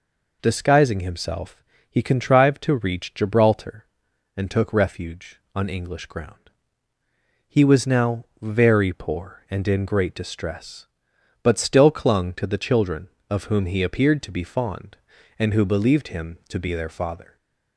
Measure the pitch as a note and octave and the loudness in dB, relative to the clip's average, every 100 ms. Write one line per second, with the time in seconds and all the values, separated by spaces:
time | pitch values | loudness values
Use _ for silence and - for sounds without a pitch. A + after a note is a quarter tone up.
0 | _ _ _ _ A2+ - - C#3+ C#3 G2 | _ _ _ _ -2 0 2 4 4 0
1 | F2+ F2 - F2 F2 _ _ _ _ A#2+ | -6 -8 -8 -8 -10 _ _ _ _ -4
2 | - C3 - C3 C3+ C#3 - C3+ F#2+ F2+ | 0 -2 4 6 4 2 -4 -2 -2 -4
3 | - - G#2 A2+ A2 G#2+ - A2 _ _ | -8 -6 0 4 4 2 -6 -16 _ _
4 | _ _ _ - F#2+ A#2 G#2+ G#2+ F#2 - | _ _ _ -8 -4 -2 0 0 0 -2
5 | E2+ F2 - _ _ G2 F2 F#2 F2 F2 | -12 -12 -20 _ _ -6 -6 -6 -8 -12
6 | - - D2+ - _ _ _ _ _ _ | -12 -14 -14 -20 _ _ _ _ _ _
7 | _ _ _ _ _ D3 C#3+ C#3 C3 B2+ | _ _ _ _ _ 2 6 4 4 0
8 | A#2+ A#2 - _ G#2+ G#2+ A#2 G#2+ F#2+ F2 | 0 -4 -12 _ -6 4 4 4 2 -4
9 | - D#2 F#2+ - _ G2 G2 G2 G2 G#2 | -8 -8 -10 -20 _ -6 -2 -2 0 -2
10 | F#2 - F#2 - E2+ D2 - - _ _ | -2 -6 -12 -8 -10 -10 -16 -20 _ _
11 | _ _ _ _ A#2+ A2+ - C3+ D3+ - | _ _ _ _ 0 0 2 6 6 4
12 | C3 G2+ F2+ E2+ G2+ G2+ - A#2+ F#2 D#2 | 0 0 -2 -6 -6 -6 0 0 0 -4
13 | F#2 _ _ G2+ - G#2 F#2 F#2+ F2+ - | -10 _ _ -6 -2 -2 -2 -2 -2 0
14 | C#3 D3+ - F2+ E2+ - A#2 - G2+ _ | 0 0 -4 -8 -6 -6 -6 -8 -16 _
15 | _ _ _ _ A2 G#2+ F#2+ G2+ A2+ D3 | _ _ _ _ 0 2 2 2 2 0
16 | - E2+ E2 E2 _ F#2+ F2 E2+ D#2+ - | -2 -10 -10 -14 _ -8 -6 -6 -8 -6
17 | E2+ F2 - _ _ _ _ | -8 -8 -18 _ _ _ _